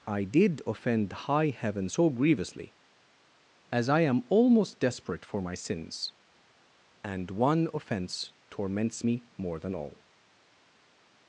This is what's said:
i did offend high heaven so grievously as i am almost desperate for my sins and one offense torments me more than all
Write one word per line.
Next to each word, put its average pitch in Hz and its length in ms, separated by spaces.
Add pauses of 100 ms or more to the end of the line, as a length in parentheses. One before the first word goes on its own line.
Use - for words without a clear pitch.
i 101 160
did 143 420
offend 110 480
high 147 360
heaven 101 400
so 165 220
grievously 127 680 (960)
as 120 180
i 151 120
am 131 280
almost 226 500
desperate 117 460
for 101 160
my 90 140
sins - 580 (920)
and 95 280
one 147 420
offense 98 600 (160)
torments 104 560
me 120 220 (120)
more 87 220
than 92 160
all 73 280 (1300)